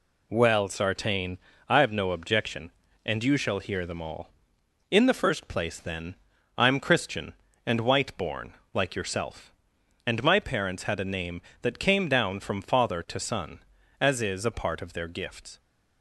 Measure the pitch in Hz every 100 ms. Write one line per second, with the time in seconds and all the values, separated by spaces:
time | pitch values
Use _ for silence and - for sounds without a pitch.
0 | _ _ _ 110 120 107 98 - 98 95
1 | 113 98 90 92 _ _ - 127 131 107
2 | 95 87 85 110 - - 80 _ _ _
3 | - 110 123 143 - 101 - 98 87 85
4 | 80 80 - _ _ _ _ _ _ 190
5 | 254 - 185 156 - 98 82 - 90 82
6 | 85 - _ _ _ - 120 135 - 170
7 | - - 73 - _ _ - 117 117 139
8 | 135 - 85 67 60 - _ 107 92 95
9 | - - 73 - - _ _ _ _ _
10 | - 113 139 196 - 117 98 92 - 101
11 | 98 95 87 87 - _ 123 120 - 196
12 | 180 131 101 98 - 101 - 127 117 87
13 | - 104 - 110 71 71 _ _ _ _
14 | 135 127 104 95 113 - 90 80 87 87
15 | 85 87 90 - - - _ _ _ _